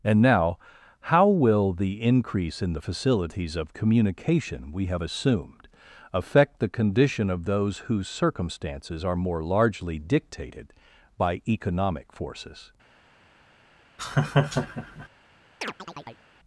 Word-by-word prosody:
And 105 +1 +5
now, 90 -9 +5 0.5
how 175 +5 +7
will 110 - +4
the 100 +4 -4
increase 110 - +1
in 90 -4 -2
the 80 - -7
facilities 90 - -2
of 80 -1 -6
communication 110 - 0
we 95 +2 -4
have 90 -2 -3
assumed 85 0 -2 0.5
affect 145 0 +3
the - - 0
condition 110 -1 +2
of 90 -2 -5
those 100 0 -1
whose 100 -5 -3
circumstances 85 - -4
are 90 -2 -1
more 90 -2 -3
largely 95 -3 0
dictated 75 - -4 0.4
by 90 0 -1
economic 95 - -2
forces? - - -13
95 Hz, 100 wpm, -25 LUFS, 85-115 Hz, 0.5 s, how